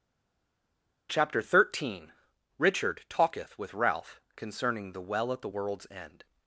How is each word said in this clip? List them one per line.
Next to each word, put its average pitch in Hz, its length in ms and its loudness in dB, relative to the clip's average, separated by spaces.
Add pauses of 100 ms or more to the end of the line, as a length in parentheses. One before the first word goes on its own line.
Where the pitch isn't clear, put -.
(1120)
CHAPTER 151 320 2
thirteen 110 680 2 (440)
Richard 143 520 2
Talketh - 500 0
With 98 160 -8
Ralph 107 460 0 (160)
Concerning 107 560 -4
the 92 80 -10
Well 107 320 -2
at 127 80 -6
the 110 80 -8
World's 101 440 -4
End. 87 360 -16 (200)